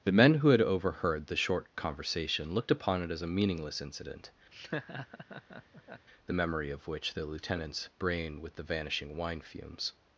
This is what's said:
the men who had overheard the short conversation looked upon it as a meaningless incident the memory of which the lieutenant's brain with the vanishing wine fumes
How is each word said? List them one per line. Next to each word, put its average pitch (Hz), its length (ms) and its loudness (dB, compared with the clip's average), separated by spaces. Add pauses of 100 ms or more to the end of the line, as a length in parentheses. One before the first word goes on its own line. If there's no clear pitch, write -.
the 98 80 4
men 123 240 10
who 147 140 6
had 120 140 8
overheard 85 640 0
the 90 80 -2
short 87 400 0
conversation 78 800 -4
looked 117 160 0
upon 92 320 2
it 85 80 -4
as 82 100 -4
a 87 60 -4
meaningless 87 540 0
incident - 500 -12 (1900)
the 87 80 -6
memory 82 400 0
of 71 160 -8
which - 280 -6
the 80 120 -4
lieutenant's 78 640 -6 (100)
brain 82 420 -2
with 82 140 -10
the 82 80 -10
vanishing 76 540 -4
wine 85 240 -4
fumes - 520 -10 (240)